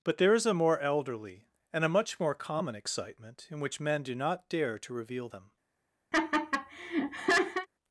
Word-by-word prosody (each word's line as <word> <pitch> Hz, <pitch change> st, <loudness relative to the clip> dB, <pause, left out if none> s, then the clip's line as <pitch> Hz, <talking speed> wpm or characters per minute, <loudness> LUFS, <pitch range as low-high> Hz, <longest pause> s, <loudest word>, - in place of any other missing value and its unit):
But 165 Hz, -, 0 dB
there 190 Hz, +3 st, +7 dB
is 230 Hz, 0 st, +4 dB
a 220 Hz, -, +5 dB
more 165 Hz, -2 st, +4 dB
elderly 120 Hz, -9 st, -3 dB, 0.3 s
and 160 Hz, 0 st, +2 dB
a -, -, +4 dB
much 205 Hz, +6 st, +2 dB
more 155 Hz, -5 st, +1 dB
common 150 Hz, -4 st, -4 dB
excitement 110 Hz, +3 st, -7 dB
in 150 Hz, -, -9 dB
which 140 Hz, +2 st, -4 dB
men 150 Hz, -1 st, 0 dB
do 130 Hz, -3 st, -6 dB
not 175 Hz, +7 st, -2 dB
dare 135 Hz, -10 st, -1 dB
to 125 Hz, -, -11 dB
reveal 120 Hz, +1 st, -7 dB
them. 100 Hz, -2 st, -17 dB
145 Hz, 160 wpm, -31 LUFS, 120-165 Hz, 0.3 s, there